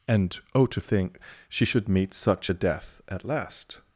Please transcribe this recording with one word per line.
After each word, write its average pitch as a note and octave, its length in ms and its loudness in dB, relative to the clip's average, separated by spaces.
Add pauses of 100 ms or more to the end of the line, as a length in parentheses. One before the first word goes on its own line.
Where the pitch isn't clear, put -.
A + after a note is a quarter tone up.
And, G2 300 2 (180)
oh, C3 120 6
to - 140 -4
think F#2 400 -2 (280)
she - 180 0
should A2 220 0
meet F#2+ 260 2
such - 360 0
a F#2+ 40 0
death E2+ 560 -2
at F#2+ 160 -8
last! - 560 -8 (140)